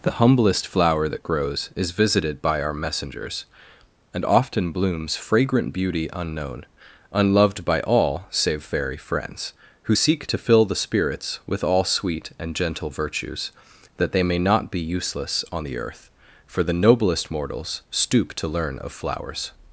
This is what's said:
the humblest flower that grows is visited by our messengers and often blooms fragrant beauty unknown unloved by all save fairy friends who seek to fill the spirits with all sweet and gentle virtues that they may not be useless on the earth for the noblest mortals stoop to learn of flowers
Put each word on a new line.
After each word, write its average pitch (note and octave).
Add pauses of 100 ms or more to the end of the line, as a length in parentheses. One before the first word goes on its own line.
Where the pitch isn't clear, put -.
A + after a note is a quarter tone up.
the -
humblest A#2
flower E2
that -
grows C#2+
is F2+
visited E2+
by D#2
our D2+
messengers D2+ (720)
and -
often G2+
blooms E2
fragrant B2+
beauty E2+
unknown D#2 (460)
unloved G2+
by E2
all F#2
save D2+
fairy C#2
friends - (300)
who G#2+
seek -
to -
fill A2
the F#2
spirits -
with -
all F#2
sweet -
and D#2+
gentle D#2+
virtues - (440)
that F2
they F#2
may F2
not F#2+
be F2
useless E2
on D#2
the C2+
earth A#1 (340)
for -
the E2+
noblest G2+
mortals D2
stoop -
to -
learn D#2
of -
flowers - (220)